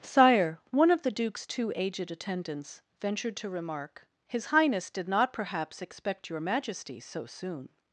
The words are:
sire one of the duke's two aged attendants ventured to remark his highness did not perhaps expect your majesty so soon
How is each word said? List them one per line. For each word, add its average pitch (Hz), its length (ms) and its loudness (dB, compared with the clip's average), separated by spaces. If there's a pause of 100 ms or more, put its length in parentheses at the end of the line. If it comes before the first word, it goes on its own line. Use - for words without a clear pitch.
sire 220 560 6 (120)
one 302 180 6
of 349 140 4
the 262 80 0
duke's 220 360 -4
two 233 300 -4
aged 190 340 -4
attendants 165 720 -8 (180)
ventured 202 360 -4
to 208 120 -8
remark 165 580 -8 (220)
his 240 180 -4
highness 302 440 2
did 180 180 -6
not 214 240 2
perhaps 185 500 -6
expect - 460 -8
your 160 100 -6
majesty 180 640 -6
so 127 260 -10
soon 156 420 -10 (240)